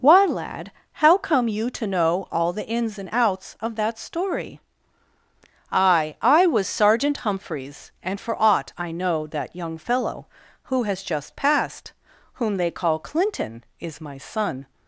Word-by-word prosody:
"Why, 345 +9 +9
lad, - - -5 0.2
how 325 +5 +6
come 295 -11 +2
you 220 +2 -1
to 245 - -5
know 180 -1 +1
all 170 +1 +1
the 210 - -6
ins 230 -2 -2
and 195 -1 -9
outs 220 -5 0
of 225 0 -4
that 220 +1 -2
story? 360 +2 -4 1.1
Ay, 170 -5 +4
I 305 +10 +6
was 215 - +2
Sergeant 230 +8 +3
Humphreys, 160 - -5
and 190 +2 -4
for 230 -1 -4
aught 215 -3 +4
I 175 -1 -5
know 170 -3 -1
that 155 +3 -6
young 165 -2 -5
fellow 245 +10 -2 0.4
who 260 -2 0
has 195 -3 -3
just 150 -6 -5
passed, 290 +1 0 0.4
whom 220 -5 -1
they 175 -2 0
call 160 -3 0
Clinton, 290 - -3 0.2
is 165 -3 -8
my 145 -3 -10
son." 140 - -4
205 Hz, 155 wpm, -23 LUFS, 170-245 Hz, 1.1 s, Why